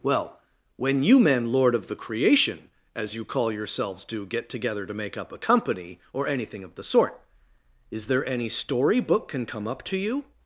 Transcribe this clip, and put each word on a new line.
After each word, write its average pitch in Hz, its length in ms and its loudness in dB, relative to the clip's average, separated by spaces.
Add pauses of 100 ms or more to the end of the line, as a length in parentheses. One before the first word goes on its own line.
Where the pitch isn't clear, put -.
Well, 120 360 0 (380)
when 135 260 2
you 240 160 8
men 127 320 4
lord 123 240 6
of 104 120 -2
the 107 80 -4
creation, 113 720 0 (260)
as 107 200 -6
you 113 80 -6
call 113 280 0
yourselves 104 520 -4
do 107 220 -6
get 113 240 -6
together 107 360 -4
to 104 80 -8
make 104 240 -6
up 98 140 -10
a 92 60 -12
company, 92 640 0 (120)
or 139 160 -4
anything 117 360 -4
of 90 120 -16
the - 80 -12
sort - 360 2 (720)
is 110 140 -6
there 127 200 0
any 123 220 -4
story 147 540 0
book 190 260 2
can 123 180 -4
come 104 220 -6
up 123 160 -6
to 196 140 -4
you? 226 260 -4 (220)